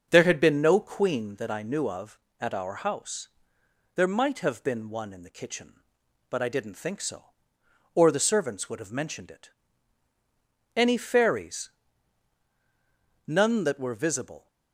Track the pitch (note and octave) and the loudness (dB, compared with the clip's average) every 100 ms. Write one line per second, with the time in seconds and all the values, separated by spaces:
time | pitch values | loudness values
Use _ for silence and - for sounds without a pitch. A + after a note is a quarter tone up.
0 | _ E3+ E3+ D#3 D#3+ D3 D#3 G3 - - | _ 6 6 4 4 4 4 4 0 -2
1 | G3 C3+ G#2 G2+ A2+ G#2+ G#2+ D3+ B2 F2+ | 0 0 -6 -8 -8 -6 -4 -4 -2 -4
2 | A2 - _ _ A#2 G#2 F#2 G2+ G3+ E3+ | -10 -18 _ _ -6 -4 -6 -4 -4 -6
3 | - - - _ _ _ _ _ _ - | -10 -14 -14 _ _ _ _ _ _ 0
4 | F#3 G#3 C#4 C4 D#3+ A#2+ C#3 A#2 A2 A2 | 2 2 0 0 -4 -2 -4 -4 -6 -8
5 | G#2+ F#2 F2 - A#2+ - E2+ _ _ _ | -10 -14 -18 -14 -12 -12 -16 _ _ _
6 | _ _ _ B2+ B2 C3+ A2 F#2 D#3+ G3 | _ _ _ -4 -2 -4 -6 -10 -10 -8
7 | - - _ _ _ _ _ _ _ - | -10 -10 _ _ _ _ _ _ _ 4
8 | E3 C#3 - G#3+ D3 G2+ - G#2+ G2 B2 | 6 6 0 0 0 -8 -10 -10 -8 -8
9 | D#3 - F2 D#2+ - _ _ _ _ _ | -8 -10 -16 -20 -20 _ _ _ _ _
10 | _ _ _ _ _ _ _ - A#3+ B3 | _ _ _ _ _ _ _ 0 2 0
11 | - A#3+ A3+ A#2+ E2 - - _ _ _ | 2 4 4 0 -6 -14 -14 _ _ _
12 | _ _ _ _ _ _ _ _ _ _ | _ _ _ _ _ _ _ _ _ _
13 | _ _ - D#3+ G#3+ A#3 D3+ C#3 B2+ G#2+ | _ _ -2 2 2 2 0 -2 -6 -2
14 | D#3 C3 G2+ D2+ _ _ _ | -2 -2 -8 -16 _ _ _